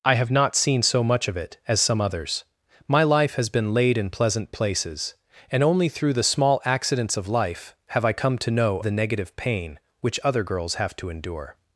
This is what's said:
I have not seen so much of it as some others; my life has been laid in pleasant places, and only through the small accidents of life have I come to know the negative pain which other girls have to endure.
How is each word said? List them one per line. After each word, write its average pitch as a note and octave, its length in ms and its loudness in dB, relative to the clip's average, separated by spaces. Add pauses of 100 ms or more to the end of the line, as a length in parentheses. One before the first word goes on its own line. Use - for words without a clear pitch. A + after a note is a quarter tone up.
I C3 120 4
have A#2 160 0
not C#3 240 2
seen C3 260 2
so B2 220 2
much A#2+ 240 2
of F#2 100 -4
it - 300 -10
as A2 120 2
some A2 220 2
others; F2 420 -4 (440)
my D3 160 4
life D3+ 320 2
has A#2 140 0
been A2 220 0
laid A#2+ 280 2
in G2+ 100 -4
pleasant A2 420 -2
places, F#2 640 -4 (380)
and C3 100 2
only E3+ 280 4
through D3 240 0
the B2 100 2
small C#3 420 2
accidents B2+ 520 0
of F#2+ 100 -6
life G2+ 480 -2 (140)
have A#2 140 0
I A2+ 80 2
come B2+ 280 -2
to - 100 -4
know A2+ 340 2
the G#2+ 80 -2
negative G#2 440 -2
pain F2 440 -4 (240)
which - 200 -2
other B2 220 0
girls F2+ 320 -4
have G2 220 -4
to F#2+ 120 -8
endure. E2 480 -10 (180)